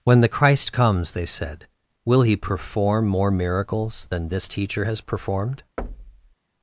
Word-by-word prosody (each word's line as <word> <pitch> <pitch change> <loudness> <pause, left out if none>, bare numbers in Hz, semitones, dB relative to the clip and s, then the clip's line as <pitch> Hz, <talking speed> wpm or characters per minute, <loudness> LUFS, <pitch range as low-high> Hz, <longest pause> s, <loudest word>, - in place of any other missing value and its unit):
"When 125 0 +7
the 115 - +5
Christ 140 +1 +4
comes," 105 -8 +1
they 85 -1 -6
said, - - 0 0.4
"will 125 +2 +5
He 110 -5 +3
perform 100 +4 -2
more 100 0 +1
miracles 100 +4 -3
than 85 -2 -5
this 95 +1 0
teacher 100 0 -3
has 110 0 -2
performed?" 110 +4 -5
105 Hz, 145 wpm, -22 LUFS, 95-115 Hz, 0.4 s, When